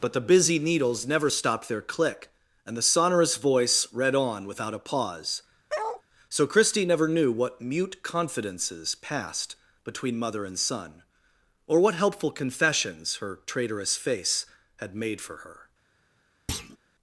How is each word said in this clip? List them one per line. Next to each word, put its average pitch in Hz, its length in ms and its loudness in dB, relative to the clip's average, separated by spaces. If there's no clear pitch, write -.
But 120 120 -4
the 127 80 -2
busy 170 360 6
needles 135 500 0
never 151 220 2
stopped 117 400 0
their 107 140 -4
click, - 480 -2
and 113 100 -8
the 117 60 -2
sonorous 170 540 4
voice 127 560 4
read 131 240 2
on 110 320 0
without 107 260 -6
a 104 60 -8
pause, 92 640 -4
so 147 160 2
Christie 208 400 4
never 160 200 2
knew 160 240 2
what 117 300 -2
mute 160 400 -4
confidences 95 920 -4
passed - 600 -8
between 120 340 -4
mother 107 280 -4
and 92 120 -8
son, 85 440 -6
or 160 120 4
what 196 160 4
helpful 185 360 0
confessions 123 840 -2
her 98 280 -10
traitorous 110 500 -2
face - 520 -2
had 98 180 -10
made 110 260 -4
for - 160 -12
her. - 320 -20